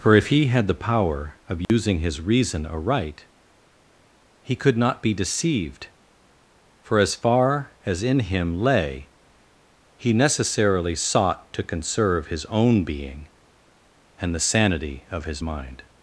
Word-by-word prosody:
For 110 -1 +7
if 105 - +6
he 145 0 +4
had 125 -3 +2
the 95 - -3
power 80 -11 -1
of 95 -5 -6
using 105 -1 +1
his 80 -2 -4
reason 105 -4 0
aright, 80 -1 -4 1.2
he 125 - -4
could 135 0 +3
not 120 +2 0
be 110 - +2
deceived; 100 - -2 0.9
for - - -1
as - - +4
far 130 +4 +1
as 95 -2 -2
in 130 +3 +2
him 90 -4 -3
lay, 75 - 0 0.9
he 120 - -1
necessarily 105 - +2
sought - - 0
to - - -3
conserve 85 0 -1
his 80 -3 -6
own 110 +1 +3
being, 75 -1 -10 0.9
and 85 -2 -3
the 80 - -4
sanity 80 -8 +1
of 85 -4 -7
his 80 0 -7
mind. 70 -6 -9
95 Hz, 140 wpm, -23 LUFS, 80-115 Hz, 1.2 s, For